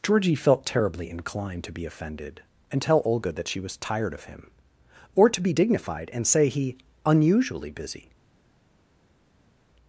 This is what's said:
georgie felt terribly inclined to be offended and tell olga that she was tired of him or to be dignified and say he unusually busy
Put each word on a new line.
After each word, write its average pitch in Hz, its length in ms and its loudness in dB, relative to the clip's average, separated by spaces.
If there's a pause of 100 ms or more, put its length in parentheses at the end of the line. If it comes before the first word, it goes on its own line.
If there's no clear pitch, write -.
georgie 196 320 4
felt 135 300 4
terribly 87 440 -2
inclined 87 540 -8
to - 80 -14
be 82 140 -10
offended 76 560 -12 (300)
and 139 100 -2
tell 160 240 4
olga 113 260 0
that 85 160 -6
she - 120 -6
was 92 180 -10
tired 107 360 -4
of - 120 -16
him - 240 -20 (680)
or 208 140 8
to 202 120 -2
be 180 120 0
dignified 139 640 0
and 117 140 -4
say 151 220 4
he 131 280 -4 (280)
unusually 156 680 2
busy - 380 -12 (1800)